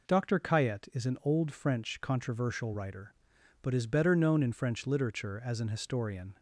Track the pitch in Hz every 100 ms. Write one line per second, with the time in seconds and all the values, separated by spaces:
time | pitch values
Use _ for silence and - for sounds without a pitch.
0 | - 185 - 190 - 160 123 101 - 131
1 | 127 127 143 160 156 - 147 123 110 -
2 | - 131 - 113 123 - 117 104 98 95
3 | 101 _ _ _ _ _ 135 127 113 147
4 | 170 175 160 156 127 - 127 113 127 139
5 | 123 - 104 101 123 117 110 107 - 127
6 | 110 92 95 -